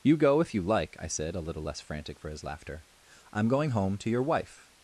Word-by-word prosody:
"You 160 - +8
go, 150 0 +7
if 170 - -2
you 105 -4 0
like," - - +1
I - - -8
said, 80 +3 -3
a 90 - -4
little 80 -1 -7
less 75 -1 -6
frantic 75 -1 -10
for - - -10
his 75 - -11
laughter; 80 +2 -10 0.5
"I'm 105 +1 +2
going 140 +3 +3
home 100 -2 +1
to 110 - -4
your 120 +2 +2
wife." - - -2
100 Hz, 250 wpm, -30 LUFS, 80-130 Hz, 0.5 s, You